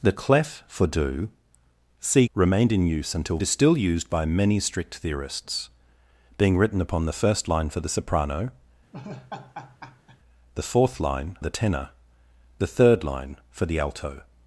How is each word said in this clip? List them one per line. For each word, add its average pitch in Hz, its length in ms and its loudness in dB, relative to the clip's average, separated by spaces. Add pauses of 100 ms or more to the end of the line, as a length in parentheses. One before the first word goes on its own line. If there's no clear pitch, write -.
The 101 200 2
clef 147 440 0
for - 200 0
do 76 420 -2 (680)
(C) - 340 4
remained 98 380 4
in 92 160 4
use 78 260 -2
until 82 280 -2
is 98 80 -2
still 151 300 4
used 85 320 0
by 80 160 0
many 101 320 2
strict - 380 -6
theorists, - 760 -8 (680)
being 95 220 4
written 101 240 2
upon 82 240 0
the 76 120 -4
first 104 300 0
line 80 220 0
for 87 100 -6
the 85 80 -6
soprano, 80 640 -2 (2000)
the - 80 -8
fourth - 380 0
line 71 400 -4
the 80 120 -6
tenor, 80 400 -2 (680)
the 98 80 0
third 117 380 4
line 69 320 -6 (120)
for - 160 -6
the 82 140 -2
alto. 71 440 -6 (240)